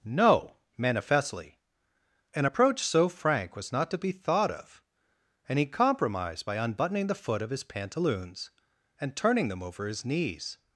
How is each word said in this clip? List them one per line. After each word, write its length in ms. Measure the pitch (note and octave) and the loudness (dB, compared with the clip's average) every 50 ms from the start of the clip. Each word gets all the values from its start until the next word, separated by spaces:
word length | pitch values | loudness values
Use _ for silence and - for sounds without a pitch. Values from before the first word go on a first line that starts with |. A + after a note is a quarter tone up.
| - | -8
No! 520 | G#2+ A#2+ E3+ A3+ A3+ D#3 F2 - - _ _ _ _ _ | -4 2 4 6 6 6 6 2 -6 _ _ _ _ _
manifestly, 800 | - A#2+ B2+ A#2+ G#2 - - C#3+ C#3+ C#3 - - F2+ D#2+ D2 _ _ _ _ _ _ _ _ _ _ _ _ _ _ _ _ - | -2 0 0 0 0 2 2 2 2 2 -2 -8 -10 -12 -14 _ _ _ _ _ _ _ _ _ _ _ _ _ _ _ _ -2
an 120 | D3+ | 0
approach 380 | C#3+ C#3 - - B3 C4+ C4+ - | 0 0 4 4 4 4 4 0
so 280 | - - - D#3+ E3+ F3+ | -4 2 4 4 4 4
frank 480 | - - - D#3 D3 A#2 F#2 F2 - | 0 0 0 2 2 2 -2 -6 -10
was 160 | G2+ G2 - | -12 -8 -4
not 180 | A#2+ B2+ E3 - | -2 -2 -2 -2
to 80 | - E3+ | -4 -4
be 140 | - F#3+ | -4 -4
thought 380 | F#3 - _ - E3 G3+ G#3+ E3+ | -6 -4 _ 0 2 2 2 0
of, 320 | - - - - - - _ _ _ _ _ _ _ _ _ _ _ _ _ | -2 -6 -12 -20 -20 -20 _ _ _ _ _ _ _ _ _ _ _ _ _
and 120 | - C3 C#3 | -2 0 0
he 60 | D3 | 0
compromised 840 | C#3+ - - A#3+ C4+ C4+ C4+ - A#2 G2+ F#2 F2+ E2+ E2 - - | 0 2 2 2 2 4 2 0 -2 0 -2 -4 -4 -6 -8 -6
by 120 | - G#2 | -4 -2
unbuttoning 500 | G#2+ A2+ A#2 G#2+ - D3 F3 G3 G3+ G3 | -2 -2 -2 0 -2 -2 0 0 -2 -2
the 80 | G3 G3 | -2 -4
foot 260 | - - - A2+ G#2 | -4 -2 -4 -2 -2
of 100 | G#2+ A2 | -2 -4
his 120 | C3+ B2+ | -6 -8
pantaloons 880 | - - - G2+ G2+ G2+ - - F3 D#3+ A2+ F#2 F#2 F2+ F2+ - - - _ _ _ _ _ _ _ _ _ _ | -8 -8 -8 -8 -8 -6 -4 -2 0 0 0 -2 -4 -10 -12 -14 -14 -16 _ _ _ _ _ _ _ _ _ _
and 160 | D3 C#3 C3+ | -8 -8 -6
turning 340 | - - A3 B3 A#3+ E3 G#2+ | 0 2 2 2 2 0 -2
them 140 | F#2 F#2 | -2 -4
over 240 | F#2 F2+ - - G2+ | -6 -8 -8 -6 -6
his 180 | G#2 G#2+ - - | -6 -6 -6 -4
knees. 540 | A#2+ C#3+ E3+ E3+ A2 E2 E2 - - - _ _ _ _ | -2 -2 -2 -2 -4 -6 -8 -12 -14 -14 _ _ _ _